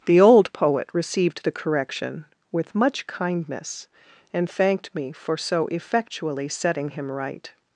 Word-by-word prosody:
The 175 +1 +7
old 205 -1 +10
poet 145 -3 +1
received 175 +1 -1
the 160 - 0
correction, 155 +1 -4 0.3
with 170 +4 -4
much 250 +6 +1
kindness, 175 -3 -5 0.5
and 175 0 -1
thanked 190 0 0
me 140 -4 -5
for 160 +1 -4
so 165 -1 -1
effectually 170 - -3
setting 150 -2 -2
him 140 -1 -8
right. 135 0 -8
170 Hz, 140 wpm, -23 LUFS, 150-185 Hz, 0.5 s, old